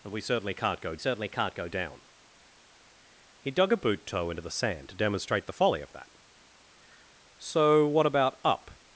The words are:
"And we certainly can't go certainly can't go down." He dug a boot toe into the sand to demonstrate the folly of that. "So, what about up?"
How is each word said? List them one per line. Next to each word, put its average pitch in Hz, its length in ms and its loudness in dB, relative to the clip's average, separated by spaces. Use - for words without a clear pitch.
"And 98 100 -10
we 107 80 -4
certainly 101 320 -4
can't 98 260 -2
go 82 180 -6
certainly 113 320 -4
can't 107 240 -4
go 87 160 -8
down." 85 320 -6
He 139 120 -6
dug 185 220 2
a 226 60 2
boot 104 280 0
toe 87 240 -2
into 82 120 -6
the 82 80 -10
sand 82 400 -4
to 95 60 -16
demonstrate 101 500 0
the - 60 -10
folly 135 300 2
of 71 100 -16
that. - 180 -18
"So, 151 480 4
what 151 200 4
about 139 360 2
up?" - 280 0